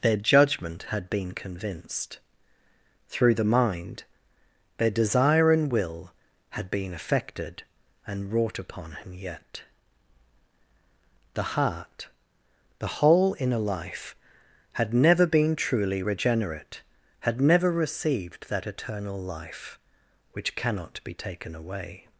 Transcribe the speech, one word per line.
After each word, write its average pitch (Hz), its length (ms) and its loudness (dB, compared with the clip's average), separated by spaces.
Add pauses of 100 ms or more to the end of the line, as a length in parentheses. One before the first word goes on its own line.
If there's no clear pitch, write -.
Their 113 160 2
judgment 107 720 4
had 98 200 -4
been 95 240 -2
convinced, 92 840 -8 (880)
through 120 280 4
the 107 80 0
mind 104 600 0 (720)
their 113 120 2
desire 131 640 4
and 156 200 2
will 85 420 -2 (380)
had 95 220 -6
been 95 240 -4
affected - 720 -4 (420)
and 101 260 -6
wrought 113 260 0
upon; 85 340 -10
him 92 220 -12
yet, 90 500 -12 (1700)
the 107 80 -2
heart, 92 680 -2 (720)
the 104 100 -6
whole 180 520 4
inner 127 180 0
life, 92 580 -4 (580)
had 110 200 0
never 165 320 6
been 156 300 4
truly 98 460 0
regenerate, 101 840 -2 (380)
had 117 200 -2
never 170 320 4
received 147 800 -4
that 98 180 -4
eternal 101 520 -6
life, 85 600 -10 (540)
which - 220 -8
cannot 98 480 -4
be 90 100 -8
taken 87 420 -10
away. 90 500 -10 (140)